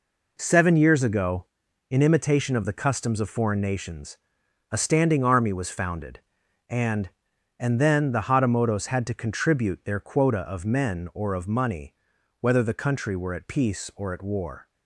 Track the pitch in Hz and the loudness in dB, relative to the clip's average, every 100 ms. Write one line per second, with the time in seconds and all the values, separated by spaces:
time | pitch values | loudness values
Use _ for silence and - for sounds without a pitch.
0 | _ _ _ - - 170 170 160 156 151 | _ _ _ -12 4 6 6 6 6 4
1 | 123 104 90 90 - _ _ _ _ 131 | 2 0 -2 -4 -8 _ _ _ _ 2
2 | 147 160 - 147 135 123 98 - 143 123 | 4 4 2 0 0 -2 -2 -2 -2 -2
3 | 120 107 101 - 110 101 98 98 - 78 | -2 -2 -4 -2 -2 0 -2 -4 -6 -12
4 | 73 - _ _ _ _ _ 110 - 156 | -14 -20 _ _ _ _ _ -6 0 2
5 | 165 151 127 127 113 92 87 - 92 82 | 4 2 4 4 2 -2 -6 -6 -6 -6
6 | 69 60 _ _ _ _ _ 120 117 107 | -10 -18 _ _ _ _ _ -4 -2 -2
7 | 98 _ _ _ _ _ 120 117 151 147 | -4 _ _ _ _ _ -2 2 4 2
8 | 147 117 98 131 127 120 117 104 - 131 | 2 -2 2 2 4 2 2 0 -2 -4
9 | 117 110 117 - 160 147 104 82 - 101 | -4 -6 -6 -2 0 0 0 -4 -6 -6
10 | - 143 135 107 82 92 98 131 131 87 | -2 0 2 0 -4 -6 -2 0 0 -4
11 | 85 - 104 92 90 113 127 82 71 _ | -8 -6 -4 -4 -2 -2 -2 -4 -12 _
12 | _ _ _ _ 120 127 110 107 139 139 | _ _ _ _ 2 4 2 -2 -2 -2
13 | 117 92 90 87 - 151 117 92 - - | -2 -4 -4 -8 -6 -2 -2 -2 -10 -8
14 | 98 90 98 101 85 64 - _ | -6 -6 -4 -4 -4 -10 -18 _